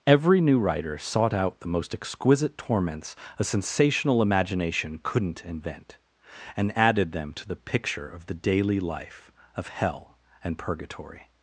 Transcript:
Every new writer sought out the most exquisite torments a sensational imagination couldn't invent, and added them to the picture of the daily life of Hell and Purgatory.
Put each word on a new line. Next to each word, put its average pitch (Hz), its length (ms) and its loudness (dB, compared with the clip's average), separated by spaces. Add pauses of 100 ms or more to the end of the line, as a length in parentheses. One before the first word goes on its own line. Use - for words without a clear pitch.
Every 160 340 6
new 143 160 6
writer 80 400 0
sought 110 340 2
out 92 280 0
the - 80 -10
most 85 260 -2
exquisite 139 640 0
torments 87 580 -2 (220)
a 107 60 0
sensational 127 800 2
imagination 90 800 0
couldn't 92 420 -4
invent, 80 540 -10 (580)
and 101 200 -2
added 110 340 4
them 76 220 -6
to - 120 -14
the 87 120 -6
picture - 500 -6
of 85 200 -16
the - 60 -6
daily 98 460 0
life - 540 -8 (240)
of 92 100 -8
Hell - 500 -6 (240)
and 85 160 -4
Purgatory. - 720 -10 (140)